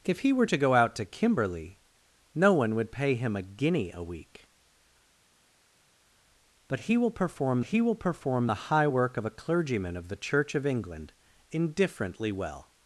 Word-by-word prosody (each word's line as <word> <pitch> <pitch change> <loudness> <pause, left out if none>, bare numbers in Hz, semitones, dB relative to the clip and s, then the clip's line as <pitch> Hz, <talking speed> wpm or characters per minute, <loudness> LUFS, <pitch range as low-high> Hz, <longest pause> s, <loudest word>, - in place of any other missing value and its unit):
If 185 -3 -1
he 275 0 +3
were 250 -3 +4
to 185 -5 +2
go 140 -3 +3
out 120 -2 +5
to - - -5
Kimberley, 100 - -1 0.5
no 195 +5 +6
one 115 -10 +2
would 115 0 -2
pay 135 +3 0
him 120 -3 -3
a 100 - -4
guinea 105 - -1
a 90 -1 -10
week. 85 -3 -15 2.2
But 135 - -4
he 225 +2 +2
will 240 -1 +3
perform 140 -10 -1
he 220 - +1
will 235 -2 +2
perform 135 - -1
the 110 - +1
high 150 +7 +2
work 125 -3 +1
of - - -4
a - - -3
clergyman 115 - -2
of 90 0 -11
the 100 - -8
Church 145 +4 0
of 145 -2 -1
England 90 - -5 0.4
indifferently 160 - -2
well." 95 -1 -9
130 Hz, 175 wpm, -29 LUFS, 105-170 Hz, 2.2 s, no